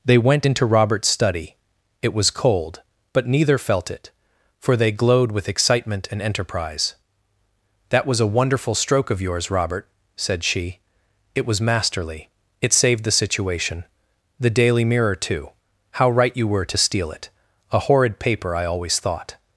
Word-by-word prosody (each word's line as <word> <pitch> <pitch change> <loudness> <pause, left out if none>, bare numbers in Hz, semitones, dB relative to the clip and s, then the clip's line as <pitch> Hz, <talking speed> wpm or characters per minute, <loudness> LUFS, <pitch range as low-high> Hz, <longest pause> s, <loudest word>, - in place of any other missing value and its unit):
They 125 -2 +6
went 140 +4 +4
into 130 -3 +2
Robert's 110 -2 +3
study: - - 0 0.5
it - - -1
was 105 -4 +4
cold, - - -1 0.3
but 130 -2 +1
neither 140 +2 +3
felt - - -2
it, - - -13 0.5
for 130 - +2
they 115 -2 +2
glowed 120 +1 +3
with 105 -1 -5
excitement 105 -1 +1
and 105 0 -6
enterprise. 90 -7 -3 1.0
"That 125 +2 +2
was 125 -3 0
a 110 -1 0
wonderful 125 -3 0
stroke 135 -2 +1
of 105 -5 -2
yours, 85 -2 -4
Robert," 90 -4 -3 0.3
said 85 -1 -3
she. 90 0 -2 0.6
"It 135 -2 -2
was 110 -3 -1
masterly: 95 -9 -2 0.3
it 125 - -1
saved 120 -4 +5
the 110 - -3
situation. 95 -5 0 0.5
The 120 -1 +1
'Daily 120 0 +3
Mirror,' 115 -4 +1
too: - - -5 0.4
how 130 - +3
right 125 +1 +2
you 115 -3 -1
were 100 -4 -2
to - - -5
steal - - +2
it. - - -14 0.4
A - - +2
horrid 130 -7 +2
paper 105 -8 -2
I 85 +1 -3
always 85 -1 -1
thought. - - -6
110 Hz, 165 wpm, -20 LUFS, 95-125 Hz, 1.0 s, They